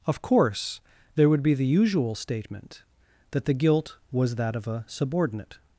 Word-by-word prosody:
Of 155 Hz, -, -1 dB
course 120 Hz, -, +1 dB, 0.3 s
there 150 Hz, -1 st, +6 dB
would 150 Hz, -2 st, +3 dB
be 150 Hz, 0 st, +4 dB
the 135 Hz, -2 st, -1 dB
usual 160 Hz, -, +2 dB
statement 105 Hz, -3 st, -9 dB, 0.5 s
that 140 Hz, -, -3 dB
the 145 Hz, -, +2 dB
guilt 155 Hz, +3 st, +1 dB
was 125 Hz, -2 st, 0 dB
that 115 Hz, -1 st, -3 dB
of 115 Hz, -1 st, -7 dB
a 115 Hz, 0 st, -6 dB
subordinate. 140 Hz, -, -4 dB
135 Hz, 165 wpm, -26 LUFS, 115-155 Hz, 0.5 s, there